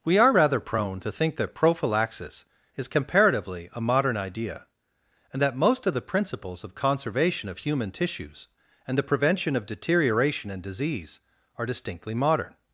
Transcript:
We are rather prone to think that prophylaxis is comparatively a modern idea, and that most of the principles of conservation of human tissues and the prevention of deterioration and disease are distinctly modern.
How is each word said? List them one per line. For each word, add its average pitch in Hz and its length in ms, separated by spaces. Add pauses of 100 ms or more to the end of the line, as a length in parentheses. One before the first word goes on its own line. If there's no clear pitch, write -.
We 170 140
are 247 160
rather 151 300
prone 101 400
to 104 120
think 160 260
that 104 180
prophylaxis 117 880 (300)
is 123 140
comparatively 131 840
a 117 60
modern 123 360
idea, 98 500 (680)
and 139 80
that 139 140
most 196 320
of 175 60
the 127 160
principles 104 560
of 95 100
conservation 135 720
of 90 100
human 127 340
tissues - 560 (400)
and 131 100
the 139 60
prevention 147 500
of 110 120
deterioration 127 840
and 95 100
disease 98 600 (340)
are 117 120
distinctly 110 480
modern. 135 420 (160)